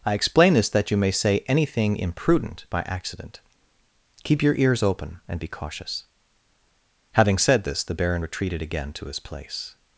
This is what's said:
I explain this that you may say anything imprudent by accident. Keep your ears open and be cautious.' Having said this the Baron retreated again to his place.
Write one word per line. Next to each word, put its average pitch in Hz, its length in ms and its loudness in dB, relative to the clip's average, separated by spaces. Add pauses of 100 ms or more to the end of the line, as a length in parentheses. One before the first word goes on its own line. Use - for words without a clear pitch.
I 104 80 0
explain 170 400 4
this 113 160 4
that 104 200 0
you 104 80 2
may 98 140 4
say 101 360 2
anything 120 500 0
imprudent - 720 -2
by 87 120 -2
accident. - 600 -10 (840)
Keep 151 180 2
your 147 140 4
ears 131 260 2
open 92 460 -2
and 87 120 -4
be - 80 -6
cautious.' - 580 -10 (1080)
Having 101 260 4
said 123 240 2
this - 200 -6
the 87 120 -6
Baron 87 260 -2
retreated 85 420 -6
again 76 320 -6
to - 140 -12
his 69 120 -10
place. - 560 -14 (220)